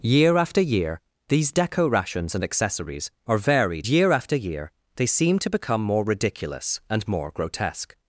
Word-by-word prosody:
Year 150 Hz, +8 st, +6 dB
after 170 Hz, +3 st, +3 dB
year 95 Hz, -, -1 dB, 0.3 s
these 145 Hz, 0 st, +3 dB
deco 175 Hz, 0 st, +1 dB
rations 90 Hz, -, -1 dB
and -, -, -3 dB
accessories 70 Hz, 0 st, -2 dB, 0.2 s
are 110 Hz, -, +2 dB
varied 105 Hz, -, +1 dB
year 170 Hz, +9 st, +5 dB
after 150 Hz, -2 st, +1 dB
year 85 Hz, -, -5 dB, 0.2 s
they 125 Hz, -, 0 dB
seem 165 Hz, -, +3 dB
to -, -, -2 dB
become 120 Hz, -, -1 dB
more 105 Hz, +1 st, +1 dB
ridiculous 110 Hz, 0 st, -3 dB
and 110 Hz, -2 st, -2 dB
more 85 Hz, -8 st, -4 dB
grotesque. -, -, -5 dB
115 Hz, 165 wpm, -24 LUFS, -, 0.3 s, Year